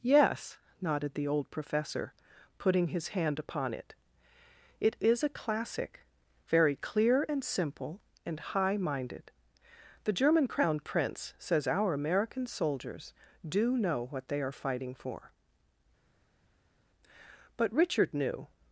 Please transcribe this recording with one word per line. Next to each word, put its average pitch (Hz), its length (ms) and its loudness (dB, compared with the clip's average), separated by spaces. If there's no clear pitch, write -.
"Yes," - 560 4
nodded 147 320 0
the 143 140 -2
old 143 240 -2
professor, - 600 -4
putting 180 300 2
his 160 220 -4
hand 160 280 0
upon 139 360 -2
it; - 200 -10
"it 220 200 2
is 233 240 4
a 294 60 0
classic; - 720 -6
very 160 280 6
clear 247 520 2
and 285 160 -2
simple 151 560 -4
and 160 140 -6
high 196 380 -2
minded. 139 540 -4
The 208 80 2
German 294 340 4
Crown 160 320 0
Prince - 580 -4
says 151 300 0
our 175 260 2
American 185 520 -2
soldiers 143 680 -4
do 226 300 0
know 156 280 0
what 131 240 -8
they 143 120 0
are 135 100 -2
fighting 127 420 -4
for. - 380 -10
But - 160 0
Richard 233 420 2
knew. 135 340 -2